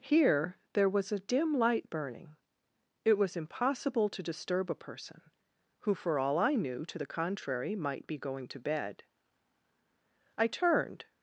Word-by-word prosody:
Here, 260 - +4 0.2
there 200 -2 +5
was 200 +1 0
a 205 - 0
dim 260 - +1
light 235 -3 +3
burning. 155 +1 -7 0.7
It 220 -2 +6
was 190 -3 +1
impossible 245 - 0
to 190 - -7
disturb 175 +2 -2
a - - -6
person, - - -12 0.6
who, 210 - +2
for 165 -4 -1
all 140 +4 +2
I 295 - +4
knew 135 - -2
to 175 - -8
the 150 -4 -4
contrary, 165 -1 -2
might 145 -8 -4
be 155 - -4
going 135 -2 -6
to 135 - -11
bed. 150 +3 -3 1.4
I 225 - +5
turned 345 +9 +2
180 Hz, 155 wpm, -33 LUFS, 150-225 Hz, 1.4 s, It